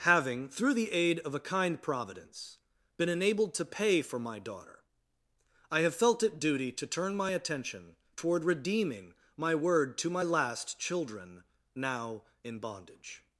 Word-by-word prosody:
Having, 135 -7 +5
through 245 - +2
the 230 -4 0
aid 170 -1 +3
of 150 -3 -6
a - - -2
kind 185 -2 0
Providence, 120 - -7 0.4
been 170 - +2
enabled 205 +5 +2
to 170 - -1
pay 200 -3 +3
for 125 -3 -5
my 115 -3 -7
daughter, - - -13 0.9
I 155 +1 +4
have 170 0 +3
felt 235 -1 +4
it 205 -8 +1
duty 135 -4 +1
to 145 - -5
turn 190 +6 -2
my 190 -1 0
attention 125 - -4 0.2
toward 170 0 0
redeeming 170 - 0 0.2
my 160 +1 +1
word 155 -6 +2
to 165 - +1
my 180 +1 0
last 155 -9 0
children 105 - -5 0.3
now 120 -5 -4 0.2
in 115 -1 -9
bondage. 105 -5 -12
160 Hz, 155 wpm, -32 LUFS, 120-180 Hz, 0.9 s, Having